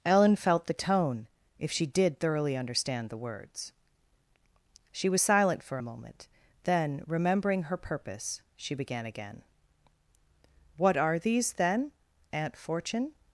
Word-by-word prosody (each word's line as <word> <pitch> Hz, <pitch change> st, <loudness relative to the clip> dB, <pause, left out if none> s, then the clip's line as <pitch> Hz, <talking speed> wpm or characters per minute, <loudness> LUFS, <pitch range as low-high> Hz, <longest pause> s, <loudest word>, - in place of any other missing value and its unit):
Ellen 200 Hz, +3 st, +8 dB
felt 170 Hz, -3 st, +2 dB
the 165 Hz, -, 0 dB
tone, 160 Hz, -, 0 dB, 0.3 s
if 155 Hz, 0 st, -4 dB
she 165 Hz, -, +1 dB
did 165 Hz, 0 st, +2 dB
thoroughly 150 Hz, -4 st, 0 dB
understand 120 Hz, -1 st, -2 dB
the 115 Hz, -, -10 dB
words. 115 Hz, -3 st, -9 dB, 1.2 s
She 190 Hz, -, 0 dB
was 190 Hz, -1 st, +4 dB
silent 200 Hz, -4 st, +5 dB
for 135 Hz, -, -7 dB
a 130 Hz, -, -5 dB
moment; 115 Hz, -1 st, -13 dB, 0.4 s
then 155 Hz, -5 st, +1 dB
remembering 185 Hz, +4 st, +1 dB
her 180 Hz, +3 st, -4 dB
purpose, 120 Hz, -, -7 dB
she 145 Hz, -, -6 dB
began 125 Hz, -4 st, -6 dB
again 105 Hz, -2 st, -11 dB, 1.3 s
"What 190 Hz, +2 st, +4 dB
are 160 Hz, +1 st, +3 dB
these, 235 Hz, +7 st, +1 dB
then, 205 Hz, +11 st, +1 dB, 0.4 s
aunt 155 Hz, 0 st, -4 dB
Fortune?" 230 Hz, -, -4 dB
165 Hz, 135 wpm, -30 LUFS, 130-190 Hz, 1.3 s, Ellen